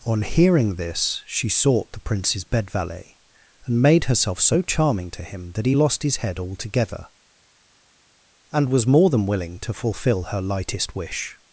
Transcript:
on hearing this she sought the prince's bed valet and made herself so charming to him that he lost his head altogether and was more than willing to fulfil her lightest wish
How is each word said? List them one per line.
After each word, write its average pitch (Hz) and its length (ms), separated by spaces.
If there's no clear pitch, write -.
on 110 200
hearing 156 520
this - 520
she - 200
sought 113 460
the - 60
prince's 98 440
bed 107 280
valet 87 480
and 120 160
made 156 240
herself 107 340
so - 240
charming 104 480
to - 120
him 90 280
that 110 160
he 131 80
lost 143 300
his 143 140
head 92 220
altogether 101 720
and 147 180
was 123 180
more 160 220
than 110 160
willing 92 340
to - 140
fulfil 107 500
her 101 160
lightest 95 560
wish - 420